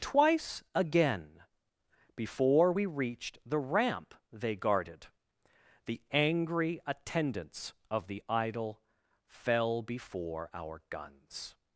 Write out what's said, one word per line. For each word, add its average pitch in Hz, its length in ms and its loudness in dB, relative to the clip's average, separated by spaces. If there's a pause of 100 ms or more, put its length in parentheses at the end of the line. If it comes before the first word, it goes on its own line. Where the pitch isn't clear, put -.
Twice 311 600 2 (100)
again, 147 680 2 (720)
before 139 580 4
we 202 140 0
reached 135 600 -4
the 147 140 0
ramp 147 560 -2 (160)
they 110 240 -4
guarded, 92 520 0 (800)
the 117 160 -6 (100)
angry 165 760 0
attendants 139 880 -4 (180)
of 107 160 -2
the 98 220 -6
idol 113 540 -2 (440)
fell 117 560 0
before 85 680 -6
our 80 380 -8
guns. 73 680 -12 (180)